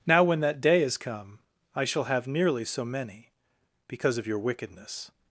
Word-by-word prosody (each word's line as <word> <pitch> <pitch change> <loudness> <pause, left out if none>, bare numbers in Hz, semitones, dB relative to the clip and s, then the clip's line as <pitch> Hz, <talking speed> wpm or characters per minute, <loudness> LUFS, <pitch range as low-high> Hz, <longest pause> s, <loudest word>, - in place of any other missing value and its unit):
Now 165 +2 +9
when 170 -2 +3
that 145 -2 0
day 170 +5 +7
is 125 - +1
come, 105 -3 -10 0.4
I - - 0
shall - - 0
have 125 -1 -1
nearly 145 -5 +1
so 130 - -3
many, 120 -3 -8 0.6
because 120 - -1
of 115 -2 -5
your 110 -1 -2
wickedness. 125 +3 -7
130 Hz, 180 wpm, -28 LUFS, 115-150 Hz, 0.6 s, Now